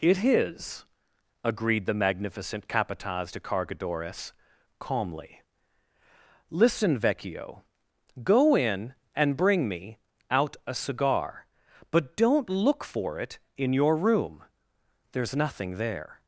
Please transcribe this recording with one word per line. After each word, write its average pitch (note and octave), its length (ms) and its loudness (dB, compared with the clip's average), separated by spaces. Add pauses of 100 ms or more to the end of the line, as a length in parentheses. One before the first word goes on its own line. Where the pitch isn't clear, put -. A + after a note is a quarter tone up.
"It F3+ 220 2
is," E3+ 600 0 (580)
agreed A2 420 0
the G#2+ 80 0
magnificent G2+ 720 -2
Capataz F#2 640 -4
de - 80 -8
Cargadores, F2 920 -6 (460)
calmly. F2+ 640 -6 (1040)
"Listen, F#3+ 480 2
Vecchio - 640 -4 (640)
go B3 340 6
in A2+ 380 0 (200)
and C#3+ 220 2
bring F3+ 300 2
me, G2 320 -8 (320)
out C#3+ 340 0
a B2+ 80 -6
cigar, B2 720 -2 (460)
but D#3 260 0
don't B3+ 320 4
look G3 340 2
for F2 380 -4
it - 200 -8 (180)
in C3 160 0
your D3 240 4
room. D#3 480 0 (680)
There's B2 240 -4
nothing A#2 400 -2
there." G2 420 -6 (100)